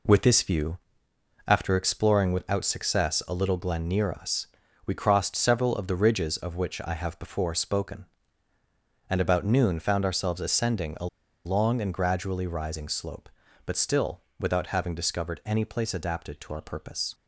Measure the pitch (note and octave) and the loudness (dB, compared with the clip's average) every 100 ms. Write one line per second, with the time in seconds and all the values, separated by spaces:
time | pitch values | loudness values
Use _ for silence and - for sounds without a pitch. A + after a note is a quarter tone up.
0 | - G2+ B2+ A#2 - E2 D#2 F2 _ _ | 6 6 8 4 2 0 0 -6 _ _
1 | _ _ _ _ - G#2 - F#2+ - - | _ _ _ _ 0 0 4 0 0 2
2 | G#2+ G#2 F#2 F2+ - G2+ - - - G2+ | 4 4 4 0 0 -2 -2 -4 -2 0
3 | E2 - - F2+ F#2 F#2 F#2 E2 E2 G2 | 0 -2 -4 -2 0 0 0 -2 0 0
4 | G2+ - - - - _ _ _ - - | 0 -4 -6 -6 -6 _ _ _ -6 0
5 | - G2+ - - - A#2+ B2+ - F2+ F2+ | 4 4 2 -2 2 2 2 0 -2 4
6 | A2 A2 D#2+ - F2 E2+ F2 - - E2 | 4 4 -2 -4 -6 -4 -4 -4 -6 -4
7 | E2+ - - - F2 E2 - G2+ F#2+ F2+ | -4 -6 -8 -2 -2 -2 0 -2 -2 -10
8 | F#2 _ _ _ _ _ _ _ _ _ | -14 _ _ _ _ _ _ _ _ _
9 | _ F#2 F2+ F2+ F#2+ B2+ A2 E2 G#2 G2+ | _ 0 4 2 4 4 4 2 0 0
10 | G2 - F#2 F2 E2 - A#2+ A2 D#2 D#2 | 0 -2 -4 -2 -2 0 0 -2 -4 -6
11 | F2+ _ _ _ F2 F#2+ A2 B2 G2+ F2+ | -8 _ _ _ -2 0 2 0 -2 0
12 | F2+ F#2 F#2+ F#2 F2+ E2 D#2 D#2+ D2+ - | 0 0 -2 -4 -2 -4 -4 -6 -6 -8
13 | D#2+ - - _ _ _ - F#2 - D3 | -8 -12 -16 _ _ _ -6 -4 0 0
14 | F2 - _ _ F2+ F2+ E2+ F#2+ F2 E2 | 0 -4 _ _ 0 0 0 -2 -2 -4
15 | E2+ E2+ E2+ E2 - A2 G#2+ - A2+ F2+ | -4 -4 -4 -6 -2 0 0 -4 -4 -4
16 | E2+ E2+ - D2+ - D#2 - D#2 - - | -4 -6 -8 -14 -10 -10 -8 -10 -8 -8
17 | - - | -8 -10